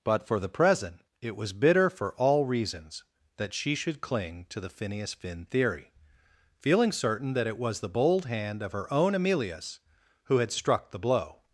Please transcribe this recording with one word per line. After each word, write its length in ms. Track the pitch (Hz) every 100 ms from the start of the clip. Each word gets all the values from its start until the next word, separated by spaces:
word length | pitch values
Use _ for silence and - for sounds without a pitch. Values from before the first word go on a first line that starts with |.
But 220 | - 110
for 140 | - 107
the 100 | 95
present 520 | - 175 185 90 85 _ _
it 140 | 117
was 180 | 104 110
bitter 360 | 98 143 180 185
for 260 | - 98
all 300 | - 131 147
reasons 580 | 135 123 107 85 80 - _ _ _ -
that 160 | 101
she 220 | - 143
should 260 | 147 - 147
cling 440 | - 120 87 85 90
to 100 | 110
the 100 | 92
Phineas 440 | - 104 104 104
Finn 320 | - 92 85
theory, 460 | 85 127 123 85 - _ - _ _ _ _ _
feeling 320 | 139 190 226
certain 420 | - 120 107 135
that 140 | 131 113
it 100 | 110
was 220 | 120 104
the 100 | 101
bold 380 | 117 147 185 131
hand 360 | 113 104 104
of 100 | 101
her 200 | 101 -
own 220 | 143 185
Emilius 680 | 196 185 180 101 80 - - _ _ _ _
who 140 | _ 135
had 140 | 117
struck 380 | - - 117 -
the 80 | 98
blow. 420 | 117 127 82 - _